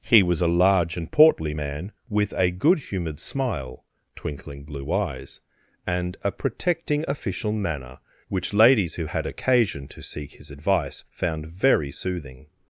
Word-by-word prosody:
He 115 -5 +7
was 90 -2 0
a 85 - +3
large 85 -1 +3
and 85 -2 -5
portly 150 - +6
man 75 +6 -5 0.2
with 105 -1 0
a 90 -1 +2
good 150 - +3
humoured 85 - -4
smile, 110 - -2 0.3
twinkling 70 -1 -7
blue 70 0 -7
eyes, 95 -10 -3 0.4
and 90 0 -2
a 100 - +1
protecting 150 - -1
official 105 -6 -2
manner 75 -11 -4 0.3
which 95 +1 -2
ladies 105 -5 +6
who 80 -3 -3
had - - -3
occasion 110 - +1
to - - -12
seek 75 -1 -7
his 70 0 -10
advice 80 +2 -1
found 80 -1 -3
very 80 - +2
soothing. 75 -7 -5
90 Hz, 150 wpm, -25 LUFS, 75-105 Hz, 0.4 s, He